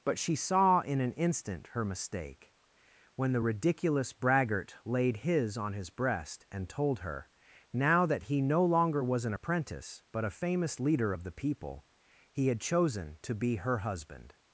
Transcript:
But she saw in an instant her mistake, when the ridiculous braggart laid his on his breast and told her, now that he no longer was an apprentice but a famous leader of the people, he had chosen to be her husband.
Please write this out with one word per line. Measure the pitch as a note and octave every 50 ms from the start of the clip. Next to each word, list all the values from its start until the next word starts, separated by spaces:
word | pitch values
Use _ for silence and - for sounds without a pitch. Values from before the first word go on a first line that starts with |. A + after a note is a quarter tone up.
| _
But | C#3+ - -
she | - - D#3+
saw | B2+ - - F#3+ F#3+ F#3+ F#3+ F#3 F3
in | - - C#3+ C3+
an | B2+ B2 -
instant | - E3 F3 D#3+ - - G#2+ F#2 D#2+ -
her | - - A#2+ A2
mistake, | G2+ F#2+ - - - - F#2 D#2+ C#2 C2 _ - _ _ _ _ _ _ _ _ _ _ - _ _ _
when | - C3 C3 B2+
the | A#2+
ridiculous | A2+ A#2 A2 G2+ D3+ E3+ E3+ - - E3 D3 C#3+ B2+ -
braggart | - _ - B2+ C3 C3+ C3 A2 G#2+ F#2+ E2 - - - _
laid | A2 A#2+ B2+ B2+ B2+ A2+ G2+ -
his | E3 F3 D#3 A#2+ G#2+ G2+
on | A2+ G#2 G#2 G2
his | G#2 F#2 -
breast | _ - B2+ C3 A2+ F2 D2+ - - - - _
and | - G2 F#2 -
told | - - D3 D3 C3 G#2+
her, | - E2+ C#2+ C#2 - _ _ _ _ - - - _ _
now | - B2 C3+ D3+ E3 F3+ F3+
that | D#3 D3 F#2+ -
he | A#2 C#3+ C#3
no | C3+ C3+ D3+ E3+ F#3
longer | F3 E3+ E3 E3+ E3+ D3+ D3 B2+
was | B2 B2+ B2 A#2
an | A#2
apprentice | G#2 - - - F3 F3 C#3+ - - C2+ - - - - _ _ -
but | A2+ A2
a | G2+
famous | - - F3+ F3 F3+ F3+ F3 D#3 - -
leader | B2+ C#3+ D#3+ C3 A2+ G#2
of | F#2+ E2+
the | F2 F#2
people, | - - C3 D3 C#3+ _ - C#2+ C2+ C#2+ _ _ _ _ _ _ _ _ _ _
he | _ C#3 C3+ C3
had | A#2+ G#2+
chosen | - - E3+ F3 F3 D#3 G#2+ G2+ E2 D2+ D#2 -
to | - - A#2+
be | G2+ A#2+ A#2+ A#2
her | G2 E2+ B2+ B2 G#2+
husband. | F#2 A2+ G2 E2+ D#2 - D2+ B1+ A#1+ B1 - _ _ _